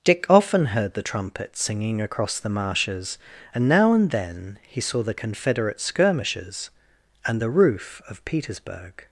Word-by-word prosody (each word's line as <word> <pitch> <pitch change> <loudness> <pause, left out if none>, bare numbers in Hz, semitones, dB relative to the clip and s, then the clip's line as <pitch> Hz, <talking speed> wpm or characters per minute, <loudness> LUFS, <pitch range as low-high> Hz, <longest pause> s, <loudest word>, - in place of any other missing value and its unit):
Dick 175 -1 +4
often 195 -3 +6
heard 105 -5 -2
the 105 - -5
trumpets 100 -3 -7
singing 110 0 -2
across 105 0 -3
the 110 - -7
marshes, 95 -2 -2 0.3
and 120 +2 +1
now 210 +9 +6
and 215 -5 +4
then 95 -1 -6
he 125 - -9
saw 120 0 -2
the 110 -1 -4
Confederate 110 +1 -3
skirmishers 180 -5 -1 0.6
and 115 0 -1
the 115 0 -2
roof 195 +5 +2
of - - -16
Petersburg. 95 - -8
115 Hz, 150 wpm, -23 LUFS, 100-160 Hz, 0.6 s, often